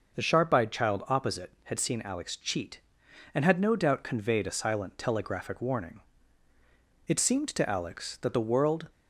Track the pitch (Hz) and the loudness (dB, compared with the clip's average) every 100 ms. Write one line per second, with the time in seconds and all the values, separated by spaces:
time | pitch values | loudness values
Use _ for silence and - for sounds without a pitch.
0 | _ - - 165 165 139 110 - 113 101 | _ -4 2 4 6 4 4 0 0 0
1 | - 131 120 90 90 _ - 110 - 117 | 0 0 0 -4 -10 _ -8 -4 -2 -4
2 | 101 90 85 - - - 101 - _ _ | -4 -8 -8 -8 -4 -4 -6 -14 _ _
3 | _ - - 151 151 180 208 226 156 135 | _ -20 -6 0 2 4 2 2 2 2
4 | - 120 104 113 92 - 113 107 95 - | -2 -2 2 0 0 -2 -2 -2 -4 -4
5 | - 110 98 92 - 95 120 127 82 - | -2 -2 -2 -6 -6 -6 -4 -4 -6 -14
6 | _ _ _ _ _ _ _ _ _ _ | _ _ _ _ _ _ _ _ _ _
7 | - 160 - 262 302 - 143 98 87 - | -2 0 2 2 0 -2 0 0 -4 -10
8 | - - 123 120 110 123 147 165 165 _ | -12 -6 -2 0 2 2 2 0 -8 _